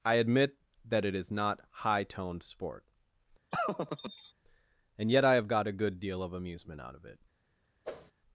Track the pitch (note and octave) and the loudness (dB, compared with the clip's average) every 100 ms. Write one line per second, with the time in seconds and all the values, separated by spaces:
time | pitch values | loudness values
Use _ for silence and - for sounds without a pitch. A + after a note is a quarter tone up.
0 | A2+ A#2 A2+ B2+ C#3+ _ _ _ A2+ A2+ | 4 4 4 4 2 _ _ _ -2 0
1 | G2+ F#2+ F2+ G#2 G#2 G2+ - - A2 G#2 | 2 -2 -2 0 0 -2 -8 -4 0 0
2 | G2 G2+ F#2 F2 - - F2 G#1+ _ _ | 0 -6 -6 -8 -10 -10 -10 -10 _ _
3 | _ _ _ - _ - D5+ - D3+ D3 | _ _ _ -20 _ -6 -4 -4 -8 -8
4 | A#2 - - _ _ _ _ _ _ - | -10 -16 -20 _ _ _ _ _ _ -4
5 | A2 B2+ C3+ B2+ G#2 A2 G#2 G2 G#2+ F#2 | 2 4 6 4 4 0 0 0 -2 -2
6 | G2 F#2 F#2 F2+ F2+ E2+ E2 D2+ B1 C#2 | -4 -4 -4 -6 -8 -10 -12 -14 -14 -16
7 | - - _ _ _ _ _ _ - - | -20 -20 _ _ _ _ _ _ -14 -14
8 | - _ _ | -20 _ _